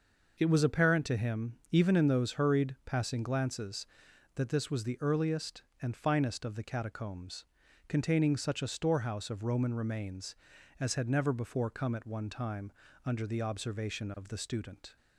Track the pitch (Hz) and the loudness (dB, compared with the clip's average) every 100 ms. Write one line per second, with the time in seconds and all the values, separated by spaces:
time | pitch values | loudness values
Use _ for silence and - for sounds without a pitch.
0 | _ _ _ _ 165 156 147 165 165 165 | _ _ _ _ 4 6 4 6 6 6
1 | - 117 120 110 117 - _ 160 175 185 | 2 0 0 -2 -4 -8 _ 4 6 6
2 | 147 131 120 - 147 139 135 135 - 127 | 6 4 2 2 4 4 2 -4 -4 -4
3 | 113 120 113 135 131 - 101 98 - - | -2 -4 -2 0 -2 -4 -8 -8 -12 -20
4 | - - _ - 131 151 - 135 110 123 | -20 -20 _ -6 0 0 0 -2 -2 -2
5 | 147 151 160 156 - - _ _ 123 113 | 0 2 2 -2 -6 -14 _ _ -6 -2
6 | 151 151 127 - 120 107 107 127 110 - | 0 2 2 -2 -8 -8 -6 -4 -6 -8
7 | 107 90 90 - - _ _ _ - 151 | -10 -10 -12 -14 -18 _ _ _ -2 -2
8 | 139 160 151 143 - 139 123 - 160 156 | 2 4 4 2 -2 -4 -6 -2 0 0
9 | 117 104 - 104 113 123 123 117 113 110 | 0 -4 -6 -4 -2 0 0 0 -2 -4
10 | 98 95 - - - - - _ 127 - | -6 -8 -12 -16 -20 -20 -20 _ -2 -2
11 | 120 143 143 120 113 131 117 - 131 117 | 0 2 2 -2 -4 -2 -4 -2 -4 -4
12 | 107 110 107 - 117 104 101 _ - - | -6 -6 -6 -6 -6 -4 -8 _ -20 -8
13 | 131 117 110 113 110 107 123 104 110 - | -4 -2 -2 -2 -2 -4 -4 -4 -4 -4
14 | 104 98 98 107 - 117 98 92 - - | -6 -8 -8 -8 -4 -4 -6 -14 -20 -20
15 | _ | _